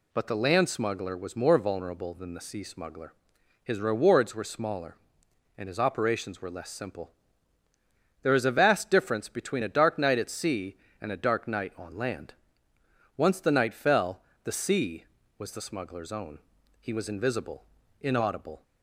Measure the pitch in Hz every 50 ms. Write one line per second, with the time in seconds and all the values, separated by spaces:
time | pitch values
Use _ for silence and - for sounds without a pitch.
0 | _ _ _ 117 - - 117 107 113 139 165 185 180 175 - - 113 104 98 95
1 | 95 92 92 90 95 95 - 110 120 147 170 135 95 101 98 95 92 90 90 87
2 | 95 87 85 85 92 87 85 85 - - - 107 92 - - - 85 80 76 82
3 | 80 78 _ _ _ _ _ _ _ _ _ _ _ - 117 98 104 110 110 113
4 | 143 196 190 139 117 98 - 110 101 - - - 110 107 104 92 85 82 - _
5 | _ _ _ _ _ _ _ _ _ _ _ - 101 95 87 110 120 135 - -
6 | 110 113 117 110 - 104 92 - - 90 87 90 87 - - - 107 95 - 85
7 | 82 - _ _ _ _ _ _ _ _ _ _ _ _ _ _ _ _ _ _
8 | _ _ _ _ _ 131 135 135 117 131 120 147 180 214 208 - - _ 196 190
9 | - - 120 107 - - _ 120 - - - 127 113 98 - 147 151 165 - -
10 | 143 139 131 120 104 - - - - 165 135 104 92 95 - _ _ _ _ _
11 | - 107 98 90 - 123 117 104 - 120 110 104 98 90 - - 90 85 80 98
12 | 120 127 101 73 78 - - _ _ _ _ _ _ _ _ _ _ _ _ _
13 | _ _ _ - 147 190 185 190 - 165 147 135 117 110 - - - 147 143 120
14 | 92 90 98 - _ _ _ _ _ 117 - - - - 202 196 131 87 82 80
15 | - _ _ _ _ _ _ _ 104 - - 110 - - - 98 90 82 87 87
16 | 82 82 107 107 98 78 73 - _ _ _ _ _ _ _ _ _ - 113 110
17 | 104 107 104 98 113 131 120 113 87 - 73 - _ _ _ _ _ _ _ _
18 | - 139 127 120 113 104 92 85 - 80 78 - _ _ _ _